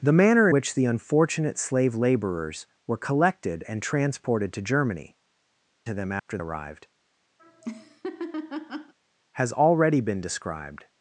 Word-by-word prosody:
The 145 +2 +5
manner 210 +4 +7
which 140 -3 +2
the 130 - +2
unfortunate 150 +6 +1
slave 130 -2 +1
laborers 100 -10 -1 0.2
were 115 - -2
collected 145 - 0
and 110 -2 -7
transported 125 -8 -1
to 105 - -7
Germany, 115 - -2 0.7
to 115 - -6
them 100 -1 -6
after 100 0 -6
arrived, 75 -3 -10 2.5
has 130 -2 -2
already 155 -1 +5
been 105 -4 -3
described. 80 -4 -8
120 Hz, 115 wpm, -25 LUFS, 95-145 Hz, 2.5 s, manner